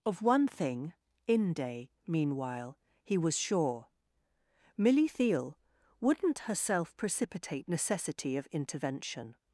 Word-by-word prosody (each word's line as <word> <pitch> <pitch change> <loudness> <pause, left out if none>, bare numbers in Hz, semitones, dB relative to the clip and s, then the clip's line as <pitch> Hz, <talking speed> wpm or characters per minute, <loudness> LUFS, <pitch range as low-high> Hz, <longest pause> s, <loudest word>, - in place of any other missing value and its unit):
Of 215 -3 -2
one 260 +4 +6
thing 135 - -4 0.3
inde 150 - +1 0.2
meanwhile 135 -5 -2 0.3
he 200 -3 +1
was 165 -4 +2
sure: 140 - 0 0.9
Milly 260 +9 +6
Theale 250 -7 0 0.4
wouldn't 310 +5 +2
herself 190 -5 0
precipitate 190 - -3
necessity 155 -6 -1
of 140 - -6
intervention. 135 -6 -5
165 Hz, 100 wpm, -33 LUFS, 135-220 Hz, 0.9 s, one